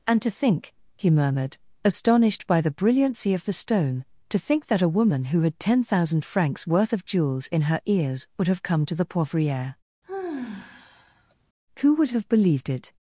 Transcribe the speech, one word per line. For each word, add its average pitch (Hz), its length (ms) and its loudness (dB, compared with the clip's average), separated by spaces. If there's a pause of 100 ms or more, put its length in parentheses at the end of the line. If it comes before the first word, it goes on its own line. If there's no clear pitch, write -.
"And 233 140 4
to 233 100 -2
think," - 420 0 (220)
he 190 140 0
murmured, 139 480 2 (280)
astonished 226 640 2
by 165 140 2
the 151 100 0
brilliancy 240 640 0
of 180 120 -4
the 202 80 -2
stone, 139 520 -2 (240)
"to 202 100 0
think 302 280 -2
that 190 140 0
a 175 80 2
woman 160 360 0
who 160 160 0
had 160 180 -2
ten 247 240 0
thousand 165 420 0
francs' 160 400 -2
worth 185 280 0
of 196 120 -6
jewels 139 420 -2
in 160 160 0
her 156 220 0
ears 147 420 -2 (100)
would 160 100 0
have 185 160 -2
come 156 220 0
to 151 100 -6
the 170 100 -2
Poivriere. 147 680 -4 (2000)
Who 294 160 4
would 302 160 2
have 233 180 -2
believed 185 400 2
it?" 127 240 -6 (180)